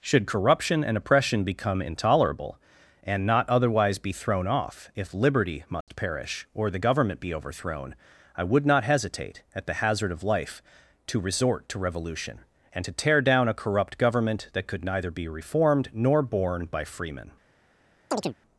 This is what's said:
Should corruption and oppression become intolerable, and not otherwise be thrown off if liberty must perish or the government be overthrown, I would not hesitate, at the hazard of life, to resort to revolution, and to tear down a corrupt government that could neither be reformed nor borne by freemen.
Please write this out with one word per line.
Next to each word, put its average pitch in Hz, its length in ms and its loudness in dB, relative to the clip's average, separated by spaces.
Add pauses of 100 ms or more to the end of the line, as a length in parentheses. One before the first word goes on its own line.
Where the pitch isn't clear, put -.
Should 113 220 4
corruption 147 580 2
and 110 140 0
oppression 127 460 2
become 95 360 -2
intolerable, 80 760 0 (460)
and 98 200 -2
not 113 240 2
otherwise 110 520 4
be 98 120 -6
thrown 92 360 -2
off 117 480 -4
if 98 180 -8
liberty 101 560 0
must - 260 -8
perish - 600 -6
or 107 160 -2
the 92 80 -6
government 113 420 2
be 87 140 -6
overthrown, 76 640 -8 (420)
I 90 80 -2
would 139 200 2
not 143 200 4
hesitate, 113 580 -2 (100)
at - 140 -8
the 82 80 -4
hazard 107 380 0
of 85 100 -8
life, 95 400 -2 (440)
to - 120 -2
resort 98 500 0
to 101 100 -8
revolution, 82 600 -6 (320)
and 90 140 -6
to - 100 -6
tear 151 300 2
down 127 260 4
a 107 60 0
corrupt 101 420 0
government 113 560 2
that 92 140 -4
could 90 180 -8
neither 92 280 -2
be 82 160 -6
reformed 139 680 2
nor 131 280 4
borne 90 440 0
by 78 160 -4
freemen. 73 480 -8 (1300)